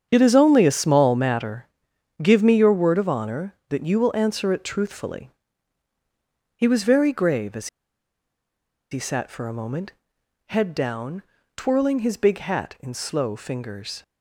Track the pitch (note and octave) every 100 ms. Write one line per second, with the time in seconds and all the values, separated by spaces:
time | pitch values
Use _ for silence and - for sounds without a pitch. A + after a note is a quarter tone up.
0 | _ A#3+ B3+ C4 D4+ C#4 D#3+ - D#3+ C#3+
1 | C3+ B2 C3 A#2 A2 A2+ - _ _ _
2 | _ - D#3 A3 A3 A3+ G#3+ F#3+ E3+ F3
3 | F#3+ B2+ G#2+ A#2+ F#3+ _ _ C#3+ D#3+ G#3
4 | A#3+ G#3+ A3 - G3 F#3 - - G3+ -
5 | G2 - - _ _ _ _ _ _ _
6 | _ _ _ _ _ _ A#3+ A#3+ G3+ C4+
7 | D4 C4 F3+ C3 G#2 A2 - _ _ _
8 | _ _ _ _ _ _ _ _ _ C3+
9 | - C3 - - A#2 A#2 A2+ C#3+ G3 _
10 | _ _ _ _ _ G#3+ G#3 D#3 B2+ A2+
11 | B2 F#3 _ _ _ - - C4 C#4 C4+
12 | A3+ G3+ G3+ F#3+ E3 E3+ - - C3 B2
13 | - D#3 B2 G#2 - B2+ A#2 G2+ G2 -
14 | _ _